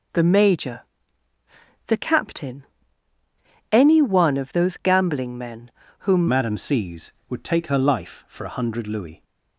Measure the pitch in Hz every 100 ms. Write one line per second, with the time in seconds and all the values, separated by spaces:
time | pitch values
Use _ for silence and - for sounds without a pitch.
0 | _ - 170 196 208 180 131 117 _ _
1 | _ _ _ _ _ _ _ _ - 220
2 | - 320 - - 139 135 - _ _ _
3 | _ _ _ _ _ _ _ 226 294 320
4 | 262 190 160 139 131 175 180 - - 185
5 | 185 139 123 123 120 113 120 _ _ _
6 | - 180 170 127 117 107 - 135 92 85
7 | - _ _ 123 - 170 170 139 135 117
8 | 85 - _ - 95 - 117 113 104 107
9 | 82 78 _ _ _